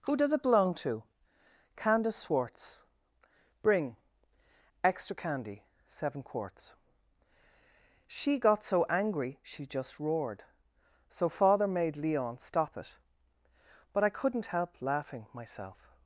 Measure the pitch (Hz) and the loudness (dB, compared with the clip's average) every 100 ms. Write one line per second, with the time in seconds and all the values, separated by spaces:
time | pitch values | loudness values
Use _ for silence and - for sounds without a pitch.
0 | - 285 285 294 262 220 185 170 143 110 | 0 2 4 2 4 4 4 0 -4 -4
1 | - _ _ _ _ _ _ - 220 226 | -8 _ _ _ _ _ _ -4 2 2
2 | 220 - - 147 120 - - - _ _ | 2 -4 -2 0 -2 -8 -12 -12 _ _
3 | _ _ _ _ _ _ 214 196 139 107 | _ _ _ _ _ _ 2 4 2 -8
4 | _ _ _ _ _ _ _ _ 185 - | _ _ _ _ _ _ _ _ 0 0
5 | - 190 170 139 107 101 _ _ _ - | -8 -6 -4 -4 -6 -12 _ _ _ -6
6 | 147 139 - 120 98 - - - _ _ | -4 -4 -8 -6 -6 -8 -12 -12 _ _
7 | _ _ _ _ _ _ _ _ _ _ | _ _ _ _ _ _ _ _ _ _
8 | _ - 285 277 220 208 - 180 - 175 | _ -2 0 4 4 4 2 2 2 2
9 | 214 170 127 143 - - 139 135 131 - | 0 -2 -4 -6 -12 -12 -6 -6 -6 -6
10 | 151 160 131 101 - _ _ _ _ _ | -2 -2 -2 -8 -16 _ _ _ _ _
11 | _ - 170 - 190 202 208 180 165 147 | _ -2 -2 4 6 6 2 0 -2 -2
12 | 156 151 120 123 - 170 156 - - - | -2 0 -2 -6 -2 -2 -2 -6 -14 -18
13 | _ _ _ _ _ _ _ - _ 202 | _ _ _ _ _ _ _ -20 _ 0
14 | 208 - 269 240 202 175 175 _ 131 143 | 0 2 0 0 -2 -2 -4 _ -2 -2
15 | 143 131 107 123 117 - 95 - - _ | -4 -14 -12 -14 -12 -10 -12 -14 -20 _